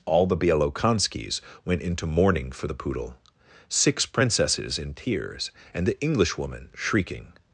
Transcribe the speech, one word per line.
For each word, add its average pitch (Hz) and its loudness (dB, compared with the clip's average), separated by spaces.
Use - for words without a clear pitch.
All 85 4
the 92 2
Bielokonskis 80 0
went 87 0
into 85 -4
mourning 80 2
for - -8
the 71 -4
poodle. 62 -6
Six - 2
princesses 73 0
in 73 -6
tears, 71 -4
and 87 0
the 110 0
Englishwoman 80 0
shrieking! 73 -2